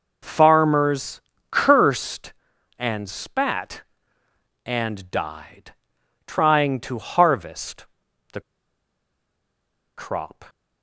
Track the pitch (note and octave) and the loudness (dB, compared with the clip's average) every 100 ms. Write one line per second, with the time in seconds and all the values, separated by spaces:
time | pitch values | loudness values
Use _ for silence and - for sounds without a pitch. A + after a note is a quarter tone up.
0 | _ _ - - D#3 D#3+ D#3 D3+ D3 C#3 | _ _ -12 4 6 6 4 2 0 -2
1 | - - _ _ _ - - C#4 D#3+ B2 | -8 -14 _ _ _ -2 4 6 4 0
2 | - - - _ _ _ _ _ B2 G#2+ | -8 -12 -16 _ _ _ _ _ -6 -4
3 | G2+ - - - C4+ G#2 G2 - _ _ | -8 -12 -8 -4 -4 -4 -8 -16 _ _
4 | _ _ _ _ _ _ - A#2+ A2+ G#2 | _ _ _ _ _ _ -6 -4 -4 -6
5 | F#2 - D#2 D#2 - - - _ _ _ | -6 -4 -4 -10 -18 -20 -20 _ _ _
6 | _ _ - - D#3 D3+ C#3+ C3 - A#2+ | _ _ -8 0 4 4 2 -2 -6 -10
7 | - - F3 B2 E2 E2 - - - _ | -4 4 4 4 -4 -12 -14 -14 -20 _
8 | _ _ _ G2+ _ _ _ _ _ _ | _ _ _ -14 _ _ _ _ _ _
9 | _ _ _ _ _ _ _ _ _ - | _ _ _ _ _ _ _ _ _ -20
10 | - F2+ D#2 - - _ _ _ | -8 -8 -8 -16 -20 _ _ _